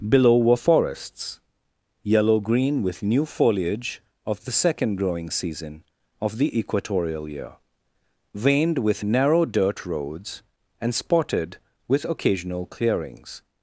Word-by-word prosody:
Below 120 Hz, 0 st, +7 dB
were 120 Hz, 0 st, +5 dB
forests, 140 Hz, -, 0 dB, 0.6 s
yellow 110 Hz, +1 st, +4 dB
green 125 Hz, +7 st, +1 dB
with 90 Hz, -2 st, -4 dB
new 115 Hz, +8 st, +2 dB
foliage 110 Hz, -, -1 dB, 0.2 s
of 105 Hz, 0 st, -5 dB
the 130 Hz, -, -7 dB
second 140 Hz, -, +2 dB
growing 90 Hz, -4 st, -3 dB
season 80 Hz, -3 st, -5 dB, 0.4 s
of 110 Hz, +2 st, -4 dB
the 145 Hz, -3 st, +1 dB
equatorial 85 Hz, -8 st, -2 dB
year, 75 Hz, -1 st, -10 dB, 0.8 s
veined 140 Hz, +8 st, +2 dB
with 105 Hz, -2 st, -1 dB
narrow 140 Hz, +10 st, +3 dB
dirt 100 Hz, -9 st, -1 dB
roads 80 Hz, +2 st, -7 dB, 0.4 s
and 120 Hz, 0 st, -2 dB
spotted 165 Hz, -, 0 dB, 0.3 s
with 140 Hz, +4 st, +1 dB
occasional 90 Hz, -, -2 dB
clearings. 115 Hz, +4 st, -4 dB
110 Hz, 120 wpm, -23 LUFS, 90-130 Hz, 0.8 s, Below